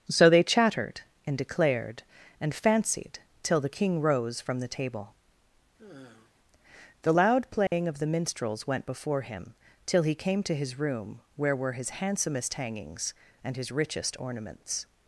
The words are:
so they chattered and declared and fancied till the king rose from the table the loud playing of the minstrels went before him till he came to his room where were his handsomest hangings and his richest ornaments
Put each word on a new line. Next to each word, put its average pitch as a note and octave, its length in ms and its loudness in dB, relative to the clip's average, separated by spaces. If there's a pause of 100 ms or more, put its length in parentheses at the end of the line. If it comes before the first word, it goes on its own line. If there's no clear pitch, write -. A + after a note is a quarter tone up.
so E3+ 200 8
they E3+ 140 8
chattered - 580 2 (260)
and C#3+ 100 -2
declared B2+ 640 0 (360)
and D3+ 160 -4
fancied - 640 0 (240)
till D#3+ 180 2
the C3+ 80 -4
king F3+ 320 0
rose B2+ 400 0
from B2+ 180 -4
the B2 80 -6
table A#2+ 460 -8 (1900)
the D#3+ 100 4
loud A3 380 4
playing F3 380 2
of D3 120 -4
the D#3 60 0
minstrels D3+ 600 -2
went C3 200 -2
before C#3 360 -4
him A2 340 -12 (300)
till E3+ 180 4
he D#3 120 2
came F#3+ 280 -2
to E3 120 -2
his C3+ 240 -6
room A#2 400 -4 (160)
where C#3+ 200 2
were C3 180 -4
his B2+ 160 -8
handsomest F#3+ 640 -4
hangings G#2+ 600 -8 (300)
and B2+ 140 -6
his B2 140 -8
richest C#3+ 460 -2
ornaments A#2 680 -8 (220)